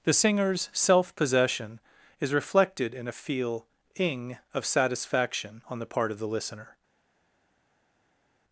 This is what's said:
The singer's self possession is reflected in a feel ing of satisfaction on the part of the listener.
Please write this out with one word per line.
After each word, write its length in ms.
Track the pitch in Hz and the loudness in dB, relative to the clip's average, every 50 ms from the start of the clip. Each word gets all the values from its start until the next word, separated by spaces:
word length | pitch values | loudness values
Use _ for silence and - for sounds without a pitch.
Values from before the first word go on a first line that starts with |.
| _ | _
The 100 | 170 151 | 4 4
singer's 560 | - - 214 208 202 196 190 190 180 - - - | 4 4 4 4 2 2 0 0 -2 -4 -6 -2
self 420 | - - - 185 180 180 - _ | 0 4 6 6 6 4 2 _
possession 640 | - 156 127 127 127 127 127 - - 113 107 117 117 _ _ _ _ _ _ _ _ | -2 0 2 4 4 4 4 0 -6 -8 -12 -14 -20 _ _ _ _ _ _ _ _
is 140 | 156 131 143 | -4 0 0
reflected 600 | 147 139 - - 196 190 185 _ - 127 113 - | -2 -2 4 4 4 4 4 _ -4 -4 -4 -4
in 140 | 131 120 | -8 -10
a 40 | 123 | -10
feel 580 | - - - - 139 127 123 120 117 113 - _ _ _ _ _ _ | -10 -10 -8 -6 -4 -2 -2 -4 -4 -6 -8 _ _ _ _ _ _
ing 400 | - 185 170 135 123 120 123 123 - _ _ - | -2 -2 -2 -2 -6 -8 -10 -12 -14 _ _ -6
of 100 | 135 123 | -4 -4
satisfaction 960 | - - 143 131 127 123 - - - - 127 123 120 - - - 98 107 113 _ - | 0 2 2 2 2 0 -4 -4 -2 0 0 0 -2 -4 -8 -8 -10 -16 -18 _ -10
on 100 | 127 117 | -8 -8
the 80 | 117 | -8
part 240 | - - 127 113 107 | -4 -2 -2 0 0
of 80 | 107 101 | -2 -6
the 80 | 110 | -4
listener. 500 | 107 110 107 - - 113 104 110 - - _ _ _ _ _ _ _ _ _ _ _ _ _ _ _ _ _ _ _ _ _ _ _ _ _ _ _ _ _ _ _ _ _ _ _ | -4 -4 -4 -4 -6 -12 -14 -18 -20 -20 _ _ _ _ _ _ _ _ _ _ _ _ _ _ _ _ _ _ _ _ _ _ _ _ _ _ _ _ _ _ _ _ _ _ _